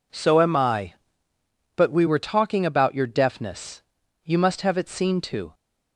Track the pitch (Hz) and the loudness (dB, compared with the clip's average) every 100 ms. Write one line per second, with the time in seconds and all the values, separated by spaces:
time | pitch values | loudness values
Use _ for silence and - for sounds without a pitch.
0 | _ - 165 156 170 151 127 107 92 _ | _ -2 2 4 4 2 0 -2 -6 _
1 | _ _ _ _ _ _ _ - 160 160 | _ _ _ _ _ _ _ 0 2 2
2 | 170 151 - 214 214 202 175 143 135 135 | 0 0 0 -2 0 -2 0 2 0 0
3 | 127 127 131 - 107 - - - _ _ | -2 0 0 0 -10 -10 -16 -18 _ _
4 | _ _ - 170 185 - 196 180 170 - | _ _ -4 0 0 0 -2 -2 -6 -4
5 | 185 185 - 110 80 _ _ _ _ | -2 -2 -4 -8 -8 _ _ _ _